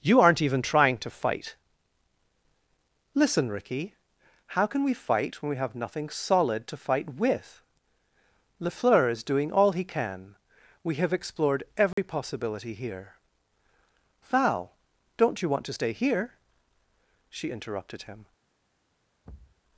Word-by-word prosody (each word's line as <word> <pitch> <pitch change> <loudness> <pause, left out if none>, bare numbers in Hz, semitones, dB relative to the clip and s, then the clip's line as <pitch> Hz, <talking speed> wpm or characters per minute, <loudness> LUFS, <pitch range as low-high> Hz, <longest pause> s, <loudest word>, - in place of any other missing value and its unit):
You 220 - +7
aren't 170 -8 +8
even 135 -4 +1
trying 140 -2 +5
to - - -8
fight!" 450 0 -4 1.6
"Listen, 240 - +3
Ricky, 130 - -7 0.6
how 195 +3 +4
can 280 +5 -1
we 260 - +2
fight - - -2
when 145 - -4
we 145 - -3
have 130 -1 -4
nothing 150 +6 -6
solid 150 - +1
to - - -9
fight 140 +1 -2
with? 255 +3 -1 1.0
LeFleur 175 - +4
is 115 -1 -7
doing 145 +2 0
all 200 0 +6
he 185 +1 -3
can, 100 - -7 0.5
we 165 -3 -1
have 180 +3 0
explored 150 -6 -1
every 200 -2 +3
possibility 115 - -6
here" 95 -5 -10 1.1
"Val, 260 +1 +1 0.4
don't 230 -3 +3
you 170 - -1
want 140 - -1
to 135 - -6
stay 115 - -2
here?" 240 - -1 1.0
she - - -6
interrupted - - -9
him. 105 +1 -18
150 Hz, 125 wpm, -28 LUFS, 125-195 Hz, 1.6 s, aren't